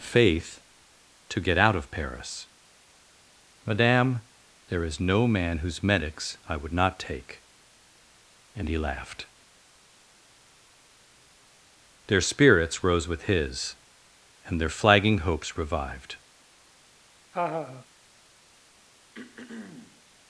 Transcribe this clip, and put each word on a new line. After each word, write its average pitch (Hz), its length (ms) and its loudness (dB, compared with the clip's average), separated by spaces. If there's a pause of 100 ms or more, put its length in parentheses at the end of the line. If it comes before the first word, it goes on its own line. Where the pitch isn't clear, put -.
"Faith, 95 600 2 (680)
to - 100 -4
get 90 200 0
out 107 160 6
of 82 160 -6
Paris, - 560 -10 (1200)
madame, 120 540 2 (460)
there 87 160 -2
is 80 160 -6
no 98 280 2
man 87 320 0
whose 85 240 -6
medics 98 560 -2 (100)
I 80 80 -4
would 76 160 -8
not 90 280 0
take." - 440 -12 (1120)
And 87 140 -8
he 80 80 -2
laughed. 69 500 -8 (2750)
Their 95 140 4
spirits 90 600 4
rose 87 260 2
with 85 160 -6
his 73 520 -4 (680)
and 87 140 -4
their 80 100 0
flagging 104 500 4
hopes 80 380 -4
revived. 73 580 -8 (4000)